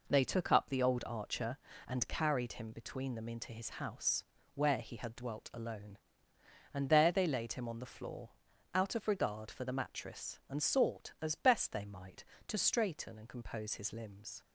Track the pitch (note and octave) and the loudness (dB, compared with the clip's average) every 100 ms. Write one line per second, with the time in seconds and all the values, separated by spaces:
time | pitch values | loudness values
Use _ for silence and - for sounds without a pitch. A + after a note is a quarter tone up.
0 | _ C#3+ C3 F3+ - C#3 - C3 B2+ B2 | _ 2 4 0 4 4 4 2 2 2
1 | - A2+ G#2 - A#2 C3 - - - B2 | -2 -6 -4 -4 -4 -6 -12 -18 -4 -2
2 | - - D#3 C#3 B2 - A2+ A2+ - C3+ | -2 0 2 2 -2 -6 -8 -8 -8 -4
3 | C3+ A#2 A2+ A#2 - A2+ - - C3 A#2+ | -2 -2 -4 -6 -8 -8 -8 -6 -8 -4
4 | - - - _ _ - C#3+ B2 A2+ A2+ | -2 -2 -6 _ _ 0 2 2 -2 -6
5 | A#2 - A#2+ A2 - A#2+ A#2 G#2+ G#2 G2 | -6 -4 -6 -6 -8 -6 -6 -6 -10 -16
6 | _ _ _ _ - - - C#3 C3+ D3+ | _ _ _ _ -20 -20 -6 -2 6 8
7 | D#3+ F3 F3+ B2+ A#2 - A#2+ A2+ A#2+ - | 8 6 2 2 -2 -4 -4 -4 -8 -8
8 | G#2 G#2 A2+ _ _ _ _ F#3 G3 A3+ | -6 -6 -10 _ _ _ _ 2 2 0
9 | - G3 A#2 G#2+ A2 - B2+ C3 - - | 0 2 2 0 -8 -4 -2 0 -2 -6
10 | F#2+ - - - _ C#3 - C4+ F#3 F#2+ | -8 -8 -10 -12 _ -2 2 4 4 2
11 | - - D#3+ - C4 A#3 - G#2+ G2+ G2 | -12 -6 -4 4 6 6 0 -4 -6 -10
12 | F#2 - - - - - - - G#3+ D3+ | -12 -16 -20 -20 -6 0 2 2 0 -2
13 | - G#2+ G#2+ B2 - A2+ G#2+ - G#2 A2+ | -10 -10 -8 -8 -6 -4 -4 -6 -6 -6
14 | A2 G2+ G#2 - _ | -8 -10 -12 -14 _